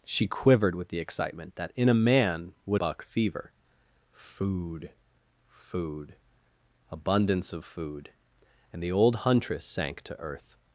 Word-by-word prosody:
She - - +1
quivered 105 -9 +5
with 90 0 -8
the 85 - -4
excitement 80 - -6
that - - -7
in 125 0 +4
a - - +7
man 110 -8 +4
would 100 0 +1
buck 85 -4 -3
fever. 110 -6 -2 0.6
Food 90 -4 -6 0.6
food 75 -4 -8 0.8
abundance 95 +3 +1
of 85 -2 -8
food, 75 -4 -10 0.6
and 85 - -10
the 85 +1 -3
old 115 +5 +5
huntress 125 +1 +1
sank - - -4
to - - -11
earth. - - -11
90 Hz, 135 wpm, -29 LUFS, 85-110 Hz, 0.8 s, a